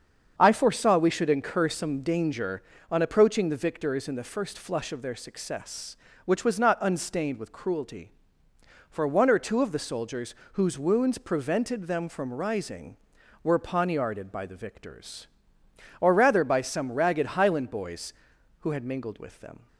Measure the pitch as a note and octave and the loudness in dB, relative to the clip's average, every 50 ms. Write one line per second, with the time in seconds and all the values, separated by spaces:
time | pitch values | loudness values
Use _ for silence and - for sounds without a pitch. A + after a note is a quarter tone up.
0 | _ _ _ _ _ _ _ - F3 G3+ A3 - C#4 A3+ E3 - - A3+ F#3+ E3+ | _ _ _ _ _ _ _ 6 6 6 6 6 2 2 2 4 4 4 4 6
1 | D#3+ E3 - - F3 D3 D3 C#3 - - - F#3 E3 D3+ - - F3 D#3 C#3+ C3+ | 4 2 2 2 2 2 2 0 0 -4 0 0 0 0 0 -4 -4 -4 -4 -2
2 | C3+ E3+ E3 F3 E3+ D#3 C3+ A#2 A2 F#2 F#2+ F#2+ _ _ - - - _ E3+ E3 | -2 -2 0 2 0 0 0 -2 -4 -6 -6 -8 _ _ -20 -20 -8 _ 0 0
3 | E3 - - G#3+ G#3+ A3 - A3+ F#3+ D#3+ D3+ B2+ - E3 - - - D3 C3 C3+ | 0 2 6 6 6 6 6 0 0 0 -2 -2 -2 -4 -4 -2 -4 -2 -2 -2
4 | C3+ - C3+ A#2+ A#2+ - - G#3 G3+ - - - - - F3+ D3+ - - E3 C3 | -4 -4 -6 -6 -8 -8 -6 -6 -6 -6 -8 -14 -8 -4 -4 -4 -4 -6 -10 -8
5 | B2 C3 A#2+ - - B2 - - - - C#3+ A2 - - - - - - - _ | -8 -8 -8 -8 -12 -16 -14 -14 -10 -8 -8 -10 -8 -12 -14 -14 -14 -14 -16 _
6 | _ - - - _ - F#3+ - - A#3+ G3 G3 A#3+ A#3 F#3+ - G3+ G3 F3+ D3+ | _ -20 -20 -12 _ 0 0 2 2 0 2 4 4 4 4 4 2 0 0 -2
7 | - - - F3+ D#3 C#3+ C3 A2 A2 - - - - F#3+ F3+ D#3 C3 - A#2+ F#2 | -4 -6 -4 -4 -4 -4 -4 -6 -10 -14 -14 -8 -4 -4 -2 -2 -4 -8 -12 -14
8 | E2 G2 _ _ _ _ _ _ _ _ _ _ _ _ - - - _ - - | -14 -16 _ _ _ _ _ _ _ _ _ _ _ _ -20 -20 -20 _ -4 -2
9 | D#3 C#3+ C#3+ E3 E3+ - F#3 F#3 - - G#3+ A#3 C#4 G#3+ D3+ C#3+ - - C#3+ A#2 | -2 2 4 4 6 6 4 4 2 0 0 0 0 0 -2 -6 -6 -4 -4 -6
10 | A#2 A2+ C#3 A#2+ A#2+ - - - - - - - F#3+ F3 C#3 C#3 C#3 E3+ G#3 A#3+ | -6 -6 -6 -8 -8 -8 -12 -20 -20 -8 -2 0 0 0 0 -2 0 2 2 4
11 | B3+ C4 A#3 - - - F#3 D3+ B2 C#3 E3 A3 B3 - B3+ A3 F3 D#3+ F3+ E3+ | 2 0 0 -2 -4 -4 -4 -2 0 0 0 0 0 -2 -4 -6 -4 -4 -4 -4
12 | E3+ D#3+ - - C#3 B2+ B2 C3 F3+ G#3+ A3+ G#3 E3 - G#2 F2 D2+ D2 - _ | -4 -6 -6 -8 -8 -6 -6 -6 -4 -2 -2 -4 -4 -6 -10 -12 -12 -16 -18 _
13 | _ _ _ _ _ - - _ _ D#3 E3+ D#3+ - - - F3 F3 F3+ E3 D3 | _ _ _ _ _ -20 -20 _ _ 2 2 2 2 -2 0 0 0 2 0 0
14 | B2+ A2+ G#2+ G2+ F#2+ F#2+ - G2+ G2 F#2 F#2+ F#2 A2+ G2+ _ - - F#2 C2 A#1 | 0 0 -2 -6 -8 -8 -8 -8 -8 -8 -10 -12 -12 -12 _ -14 -18 -18 -18 -16
15 | - - - - - _ _ _ _ _ _ _ _ _ _ - - - - - | -16 -16 -16 -16 -18 _ _ _ _ _ _ _ _ _ _ -20 -20 -20 -6 2
16 | E3+ F3+ F3+ F#3+ B3 C#4 A3+ F#3 D3+ B2+ C#3 C3 B2+ - - E3 C#3 B2+ A2+ C3+ | 4 4 6 8 6 6 6 4 2 4 2 2 2 -2 -4 -4 -4 -4 0 2
17 | E3 F3+ E3+ D3+ C#3 A#2+ - F3+ G3 G#3 E3+ D3+ B2+ G#2+ - G#2 F#2+ F2 F2 - | 2 2 2 0 -2 -2 2 2 2 4 4 0 -4 -4 -6 -6 -6 -6 -8 -10
18 | - - _ _ _ _ _ _ _ _ _ _ - E3 D3+ C#3 A#2+ B2+ C3+ C3+ | -12 -14 _ _ _ _ _ _ _ _ _ _ -6 -4 -4 -4 -6 -6 -6 -6
19 | A#2+ A2+ G#2 - - - - - - - - - - _ _ | -6 -8 -10 -10 -16 -18 -16 -18 -18 -18 -18 -18 -20 _ _